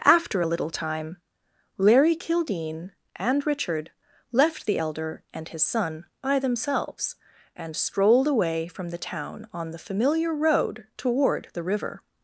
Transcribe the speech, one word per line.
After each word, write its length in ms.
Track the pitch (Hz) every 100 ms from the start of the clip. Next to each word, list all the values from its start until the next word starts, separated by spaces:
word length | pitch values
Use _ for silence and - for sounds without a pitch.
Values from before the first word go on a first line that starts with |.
After 380 | - 240 - 190
a 80 | 165
little 240 | 165 156
time, 460 | - 160 156 156 175 _ _ _ _ _ -
Larry 380 | 196 247 311
Kildene 760 | 330 - 339 320 175 160 160 180 _ _ -
and 280 | 214 285
Richard 460 | 285 294 - 156 160 _ _ _ _
left 340 | 233 320 -
the 140 | - -
Elder 460 | 156 156 160 - _
and 140 | 165 160
his 160 | 160
son 420 | - 233 170 156 - _
by 180 | 262 277
themselves 760 | 262 240 - 262 - - - - _ _ _
and 220 | - 160 156
strolled 500 | - - 202 247 277
away 400 | 262 165 165 165
from 220 | - 175
the 80 | 175
town 500 | - 165 147 151 -
on 180 | 175 165
the 80 | 160
familiar 560 | - 196 254 320 330
road 500 | 302 320 233 - 208 - -
toward 520 | 254 247 262 147 -
the 100 | 180
river. 380 | 165 208 - - _ _